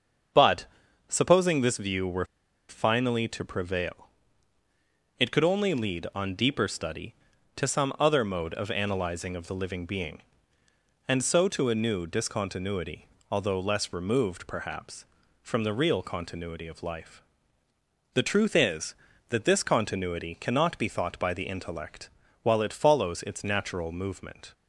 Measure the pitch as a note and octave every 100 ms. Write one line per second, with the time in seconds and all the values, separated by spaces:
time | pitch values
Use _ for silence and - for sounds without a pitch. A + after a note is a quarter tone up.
0 | _ _ _ D3 B2+ F#2 - _ _ _
1 | _ - C3+ F#3 F3+ D3+ B2+ - G2 F#2+
2 | F#2 F2+ F2+ _ _ _ _ - A2 A2+
3 | B2+ A#2 A2+ - F2+ F#2+ F2+ F2+ F2 -
4 | - _ _ _ _ _ _ _ _ _
5 | _ _ B2 - D#3+ G3+ G3+ C#3+ G#2+ E2+
6 | E2+ G2 G2 F#2 B2+ C#3 G2+ - E2 D#2
7 | E2 _ _ _ _ - C3+ - C#3 -
8 | D3+ D3 G#2 F2+ E2 - G2+ G2 G2+ F#2+
9 | F2 E2+ F#2 F2+ E2 F#2+ F#2 F#2 E2+ G2
10 | D#2+ - _ _ _ _ _ _ _ _
11 | - C3 - E3+ F#3+ - C3 A2 A#2 G2
12 | E2 G#2+ - A2 G2 F#2+ F#2+ G2 D#2+ D2+
13 | - _ _ G2+ G2+ F#2+ F#2+ G#2 - F2+
14 | F2+ B2+ G#2 E2+ - F2 - D2+ - -
15 | - _ _ _ - A#2 G#2+ G#2 E3 G#2+
16 | - F2+ E2+ F2 E2+ E2 E2 D#2+ E2+ E2
17 | - - _ _ _ _ _ _ _ _
18 | _ C3+ - G3+ G#3+ E3+ A2 D#2+ - -
19 | - _ _ A#2 G#2 F#3+ - C3+ G#2 G2+
20 | F#2 E2+ E2 E2 - B2 E3 - G#2+ -
21 | F2 - F2+ F#2 F#2+ F#2 - E2 D2+ -
22 | - _ _ _ A#2 A2 G#2+ - D3+ D3
23 | F2+ E2+ - - G#2 G2+ - F#2 E2 F2
24 | G2 F#2 - - - _